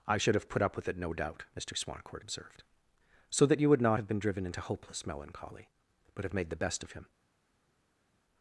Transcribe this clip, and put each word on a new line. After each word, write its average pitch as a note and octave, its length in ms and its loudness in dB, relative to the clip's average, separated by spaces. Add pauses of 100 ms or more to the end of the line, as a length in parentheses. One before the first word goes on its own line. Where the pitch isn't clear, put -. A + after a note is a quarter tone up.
'I G#2 100 2
should G#2+ 180 4
have - 140 0
put G#2+ 120 0
up G2 140 2
with - 120 -6
it, F2+ 100 -4
no E2+ 160 -4
doubt,' D#2 400 -6
Mister - 220 -10
Swancourt - 480 -10
observed. - 420 -14 (680)
'So - 160 8
that C#3 120 4
you D3 120 6
would C3+ 100 8
not A2 180 6
have G#2 120 -4
been G#2+ 100 0
driven G2 260 0
into F2+ 160 -4
hopeless - 460 -8
melancholy, - 640 -10 (460)
but G2 80 -4
have F#2+ 100 -4
made F2+ 160 -2
the E2 60 -4
best F2+ 260 -2
of - 100 -12
him? - 140 -14 (1300)